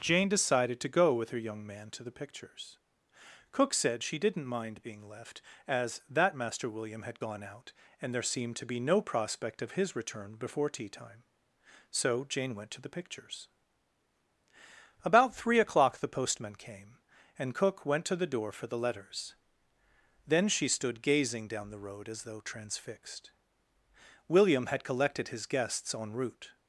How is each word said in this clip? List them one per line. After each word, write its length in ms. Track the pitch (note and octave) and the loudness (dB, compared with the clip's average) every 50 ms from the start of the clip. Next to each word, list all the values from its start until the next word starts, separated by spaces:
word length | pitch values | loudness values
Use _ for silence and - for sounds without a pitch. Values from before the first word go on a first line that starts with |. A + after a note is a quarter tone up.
Jane 280 | - - E3 F3+ G3 G3 | 2 4 4 4 4 4
decided 500 | G#3 G3 - - D3 B2+ B2 A#2+ B2 A#2+ | 2 2 4 4 4 4 4 2 -2 -4
to 100 | - C3+ | -6 2
go 240 | - E3+ F3+ D#3+ B2+ | 6 6 6 8 6
with 160 | A#2 A2+ - | 4 0 -2
her 80 | - | -4
young 280 | A#2+ A2+ A2 G#2+ G#2+ G#2+ | -4 -4 -4 -8 -8 -10
man 260 | G#2 G2+ G#2 G#2+ A2 | -10 -12 -12 -12 -14
to 120 | - - A#2 | -14 -12 -12
the 80 | A#2+ | -12
pictures. 680 | - - D3 - - - - - _ - - - - _ _ _ _ _ _ _ _ - - - - - - _ | -10 -10 -12 -12 -10 -16 -16 -16 _ -18 -18 -18 -18 _ _ _ _ _ _ _ _ -20 -20 -20 -20 -20 -20 _
Cook 200 | - - C#4 C4+ | 2 2 4 4
said 320 | - - - C3 A#2 A#2+ | 4 2 2 2 0 0
she 160 | - - - | -4 -4 -2
didn't 280 | D3+ G3 A3 G3 E3+ C#3+ | 0 0 0 0 0 -4
mind 360 | B2 A#2+ A#2 A2+ A2 A2 G2+ | -2 -4 -4 -4 -6 -10 -10
being 240 | _ A#2 G#2+ G#2 G#2 | _ -12 -12 -12 -14
left, 360 | G#2 G#2 G#2+ A#2 - - - _ - - - _ | -16 -16 -14 -16 -16 -18 -18 _ -20 -20 -16 _
as 340 | - C#3 B2 B2 A2+ - - _ _ | 0 0 2 2 0 -4 -10 _ _
"that 240 | B2+ D3 F3 G3 D#3 | 2 2 2 2 2
Master 360 | C3+ A#2+ A2+ - - - A#2+ | -2 -4 -4 -4 -4 -6 -6
William" 320 | G#2+ A2 A2 A2 G#2+ A2+ | -6 -6 -8 -8 -10 -10
had 180 | G#2 A#2+ A2+ | -10 -10 -8
gone 260 | - B2 A2 G#2+ G2+ | -8 -6 -6 -6 -8
out 300 | G#2 G2 G2+ A2+ _ - - _ - - _ _ | -8 -12 -14 -16 _ -20 -20 _ -20 -20 _ _
and 140 | - B2+ | -6 -2
there 100 | A#2+ B2 | -2 0
seemed 340 | G#2+ - - C3 A#2+ A#2 A#2+ | 0 0 -2 -2 -4 -4 -6
to 100 | - C3 | -8 -6
be 120 | A#2+ B2 A#2+ | -6 -4 -2
no 220 | B2 C#3+ F3+ G#3+ | 2 4 4 4
prospect 640 | G#3+ - - A#2+ G#2+ G#2+ - - - A2+ - - | 4 2 0 0 0 0 -4 -6 -6 -8 -6 -6
of 80 | C3 A2+ | -8 -4
his 240 | - F3+ G3 - - | -2 -2 -2 -2 -2
return 420 | B2 A2 - - G#2+ G2+ G2+ A2 | -6 -6 -6 -10 -10 -12 -12 -10
before 320 | A2 B2 A2+ - D3+ D3 D3 | -10 -10 -6 -2 -2 -2 -2
tea 200 | - - A2+ G2 | -2 -6 -10 -10
time. 340 | - - A#2+ A2+ G#2+ A2+ _ _ _ _ _ _ _ _ _ - - - _ _ | -10 -14 -16 -18 -18 -20 _ _ _ _ _ _ _ _ _ -20 -20 -20 _ _
So 360 | - - - C3+ A#2+ A#2+ C#3 | -6 0 2 2 2 2 0
Jane 300 | C3+ - C#3 C3 C3 A#2 | -2 -2 -2 -2 -2 -4
went 140 | G2+ G#2+ G#2 | -8 -8 -12
to 100 | - - | -14 -14
the 100 | B2+ - | -12 -10
pictures. 580 | - F3 F3+ - - - - - - - - _ _ _ _ _ _ _ _ _ _ _ _ _ _ _ _ _ _ _ _ _ _ - - - - - - - _ _ | -10 -10 -10 -10 -14 -14 -12 -14 -14 -14 -14 _ _ _ _ _ _ _ _ _ _ _ _ _ _ _ _ _ _ _ _ _ _ -20 -20 -20 -20 -20 -20 -20 _ _
About 320 | - F3 F3+ A#3 C4 B3 - | 2 8 8 8 8 8 0
three 240 | - - A#3 A#3 A#3 | -4 0 4 6 6
o'clock 380 | G#3+ - - D#3+ C#3 B2+ - | 6 6 6 6 6 6 6
the 120 | - - A#2 | 0 -6 -4
postman 480 | - C#3+ C3 - - - A#2+ G#2 G2+ | -2 -2 0 0 -2 -4 -6 -12 -12
came 420 | - - - G#2 G2 G2 G#2 B2 _ _ _ _ - - _ _ - | -14 -14 -16 -16 -16 -18 -20 -20 _ _ _ _ -20 -20 _ _ -6
and 180 | C#3 C3 A#2+ | -6 -4 2
cook 320 | - G3 G3 F#3+ - - | 4 2 2 2 0 0
went 180 | C#3+ C#3+ D#3 - | 0 0 0 2
to 100 | - G3 | -2 -2
the 120 | E3+ F3+ D3+ | -2 0 -2
door 220 | C3 A#2 G#2+ G#2+ | 0 -2 -2 -4
for 160 | - - - | -6 -8 -8
the 120 | A2+ B2 A#2 | -6 -4 -2
letters. 580 | A#2+ A#2+ A2+ G2+ G2 - - - - - - _ _ _ _ _ _ _ _ _ _ _ _ _ _ _ _ _ _ | -2 -2 -2 -4 -12 -12 -12 -12 -12 -12 -16 _ _ _ _ _ _ _ _ _ _ _ _ _ _ _ _ _ _
Then 220 | C3 D3+ E3+ G3 G#3+ | 2 4 4 4 2
she 180 | - - D3 | 0 0 0
stood 360 | C3 - - - B2 A#2+ A2+ | 0 0 0 0 -2 -4 -2
gazing 440 | - C#3+ C#3+ D3 C#3 A#2 A#2 A2+ A2 | 2 4 4 4 4 0 -2 -6 -8
down 240 | G#2 A2+ G#2 G#2 G#2 | -8 -8 -8 -8 -10
the 100 | G#2+ G#2 | -12 -10
road 280 | G2+ G2+ G2+ G2+ G#2 A2 | -10 -10 -10 -10 -10 -10
as 160 | A2 G#2+ - | -10 -10 -10
though 160 | A2+ A2 G#2+ | -12 -12 -10
transfixed. 920 | - - - A#2 G#2+ G#2+ - - - B2+ A2 - _ - - - - - _ _ _ _ _ _ _ _ _ _ _ _ _ - - - - - _ | -10 -10 -10 -10 -8 -8 -8 -8 -8 -12 -14 -14 _ -16 -16 -14 -16 -18 _ _ _ _ _ _ _ _ _ _ _ _ _ -20 -20 -20 -20 -20 _
William 400 | - D#3+ F#3 G#3 - C#3+ B2+ B2 | 6 6 8 8 8 6 4 2
had 180 | - C#3+ - - | 0 -4 -4 -2
collected 440 | - C3+ B2 C#3 C#3 - - A#2+ - | -2 2 2 2 2 2 -2 -6 -4
his 180 | C3 A2+ G#2+ | -6 -8 -6
guests 480 | - - C3 A#2 G#2 - - - - - | -2 0 0 0 0 -2 -6 -6 -6 -6
en 200 | A2+ A2 G#2+ G#2+ | -6 -6 -6 -4
route. 400 | B2 C3 A2+ - _ - - _ _ _ | -4 -4 -4 -6 _ -20 -20 _ _ _